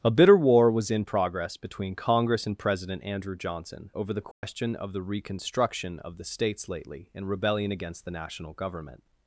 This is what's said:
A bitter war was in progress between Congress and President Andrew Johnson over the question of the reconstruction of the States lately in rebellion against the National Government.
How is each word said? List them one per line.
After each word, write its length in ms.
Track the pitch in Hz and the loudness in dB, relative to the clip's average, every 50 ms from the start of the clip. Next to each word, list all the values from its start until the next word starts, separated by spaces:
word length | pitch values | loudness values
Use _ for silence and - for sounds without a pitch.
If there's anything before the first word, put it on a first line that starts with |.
| - | 4
A 60 | - | 4
bitter 260 | 110 - - 190 202 | 8 8 10 10 10
war 360 | 190 151 131 120 120 117 117 | 8 8 8 8 8 8 8
was 180 | 113 113 107 - | 4 4 0 0
in 160 | 113 107 104 | 0 -2 -2
progress 520 | - - 101 92 90 87 90 85 82 - | 0 0 0 0 0 -2 -4 -6 -6 -8
between 360 | - - - - - 98 95 95 | -12 -14 -12 -8 -6 -6 -6 -6
Congress 540 | - - - 117 117 117 117 117 107 - | -4 0 2 4 4 4 2 0 0 0
and 100 | 107 104 | -4 -6
President 460 | - - 104 98 92 90 90 95 - - | -2 0 0 0 0 -2 -8 -8 -8 -6
Andrew 320 | 101 101 98 95 98 95 | -6 -6 -6 -6 -8 -8
Johnson 560 | 87 - 92 85 82 80 - - 78 - - | -6 -6 -6 -6 -6 -10 -12 -16 -16 -16 -10
over 220 | _ - 104 95 107 | _ -6 -4 -4 -4
the 60 | 107 | -4
question 560 | - - - _ - - - - 123 117 113 | -6 -8 -14 _ -12 -12 -6 -4 -4 -4 -4
of 160 | - - 98 | -4 -6 -6
the 100 | 95 98 | -6 -6
reconstruction 960 | 90 98 101 104 - - 98 90 - - - 127 120 117 - - - 90 87 76 | -4 -4 -4 -6 -4 -6 -8 -6 -6 -4 0 0 0 0 0 -6 -8 -8 -8 -8
of 180 | - 85 85 87 | -10 -12 -12 -12
the 60 | 92 | -12
States 440 | - - - 120 110 104 - - - | -12 -4 -2 0 0 0 -4 -8 -8
lately 420 | 92 78 71 71 71 69 - _ - | -8 -8 -8 -12 -14 -14 -16 _ -12
in 80 | 95 98 | -10 -4
rebellion 480 | 95 101 95 107 104 104 107 104 101 | -4 -4 0 0 0 0 0 0 -2
against 320 | 101 87 87 85 85 - _ | -2 -4 -6 -10 -10 -10 _
the 80 | 87 | -8
National 400 | 87 82 80 80 - - 82 78 | -8 -8 -8 -10 -10 -12 -12 -12
Government. 500 | 78 - 95 95 90 85 78 69 62 - _ _ _ _ _ | -8 -6 -6 -6 -6 -8 -10 -12 -16 -18 _ _ _ _ _